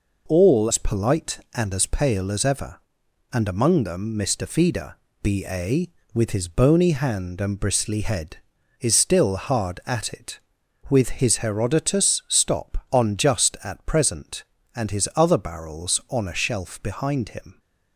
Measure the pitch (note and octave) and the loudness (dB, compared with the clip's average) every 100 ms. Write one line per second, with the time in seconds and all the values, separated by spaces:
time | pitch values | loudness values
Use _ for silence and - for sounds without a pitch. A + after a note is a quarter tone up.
0 | _ _ - D#3 G3 A#2+ A2 - - G2+ | _ _ 0 6 6 6 2 0 -2 0
1 | G#2+ D#3+ - - _ - G#2+ F#2+ - - | 0 0 -2 -14 _ -6 -4 -4 -2 0
2 | C#3+ G2 F#2+ G#2 C3+ C#3 B1+ - _ _ | 2 0 -2 -2 -2 -2 -8 -14 _ _
3 | _ _ _ A#2+ G#2 F#2 C#3+ F3+ F#2 F2 | _ _ _ -2 -2 2 2 4 0 -6
4 | G#2+ G#2+ G2+ - - - F3 G2 C2+ - | -6 -4 -2 -4 -4 0 0 0 -10 -18
5 | _ _ G#2 G2+ - F#2 F2 C#3+ F3+ _ | _ _ -2 -2 -4 -6 -2 -2 -2 _
6 | _ A2+ A#2 G2+ F2 - C3 E3+ F3+ C#3 | _ -2 0 -2 -4 2 4 6 4 2
7 | C#3 G2+ F2+ F2+ G2+ G2 G2+ - - G#2+ | -2 -2 -6 -4 -4 -2 -2 -2 -2 -2
8 | - G2 D#2 - _ _ _ _ A#2+ - | -2 -4 -6 -16 _ _ _ _ 0 2
9 | - F#3 A#2 F#2+ - B2+ F#2 F2 - B2 | 4 4 2 0 -2 -2 -2 -8 -6 -6
10 | - - - - _ _ _ _ - C3+ | -6 -12 -16 -18 _ _ _ _ 2 4
11 | B2 - B2 - A2+ G#2 B2 D#3 - G3 | 4 0 0 2 -2 -2 0 0 0 0
12 | F#3+ - _ - - G#2 - - _ C3 | 0 0 _ 0 0 -2 -2 -6 _ 2
13 | A2 G2+ D3 B2 - - G#2 - - D#3+ | 2 2 0 2 -2 -2 -12 -8 -2 0
14 | C#3+ D#2 - - - _ _ A#2+ G#2+ G2+ | 0 -4 -12 -16 -16 _ _ -6 -4 -4
15 | - - E3 D#3 F2 E2 D#2+ D#2 F2 - | -4 2 2 2 0 -12 -12 -10 -4 -4
16 | _ B2 F#2+ - - A2 F2 - G#2 - | _ -4 -4 -4 -4 -4 -6 -8 -8 -4
17 | C#3 C#3+ G#2+ - - - _ _ _ | -4 -2 -4 -10 -16 -20 _ _ _